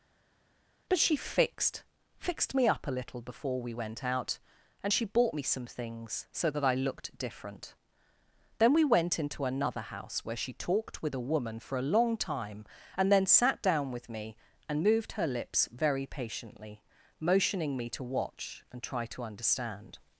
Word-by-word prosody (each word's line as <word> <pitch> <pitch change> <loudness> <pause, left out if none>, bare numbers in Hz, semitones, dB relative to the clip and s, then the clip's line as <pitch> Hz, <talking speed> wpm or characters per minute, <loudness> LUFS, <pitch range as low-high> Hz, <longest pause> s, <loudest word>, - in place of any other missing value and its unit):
But 370 - +3
she 315 -1 +5
fixed - - +1 0.3
fixed 350 -6 -1
me 260 -3 +4
up - - +1
a - - -1
little 125 -1 -6
before 130 +2 -5
we 120 -1 -6
went 115 +2 -6
out, 125 0 -1 0.4
and 200 - -1
she 230 +3 +3
bought 230 -2 +2
me 150 - -3
some 130 -2 0
things, 115 -2 -7
so 165 - 0
that 150 0 -4
I 130 -2 +4
looked 135 +1 -4
different. - - -9 0.9
Then 230 +4 +7
we 320 0 +6
went 175 - +4
into 145 -2 -3
another 135 +2 -1
house, - - -6
where 115 +1 -5
she 130 +1 -3
talked 205 - -2
with 150 -3 -3
a 125 0 -4
woman 120 -8 -1
for 130 +3 -5
a 130 +2 -1
long 230 +3 +4
time, 110 - -4 0.3
and 190 +1 +3
then 195 -1 +7
sat 245 +7 +8
down 150 -9 +1
with 120 -1 -8
me 110 -1 -8 0.3
and 150 +1 -1
moved 220 +1 +3
her 180 -7 -1
lips 125 -4 +1
very 135 +2 0
patiently, 110 -5 -9 0.4
motioning 175 -4 +2
me 120 -1 -4
to - - -5
watch 130 +1 -5
and 125 -1 -12
try 120 -2 -3
to 120 +2 -9
understand. 115 -1 -1
135 Hz, 175 wpm, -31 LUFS, 120-190 Hz, 0.9 s, sat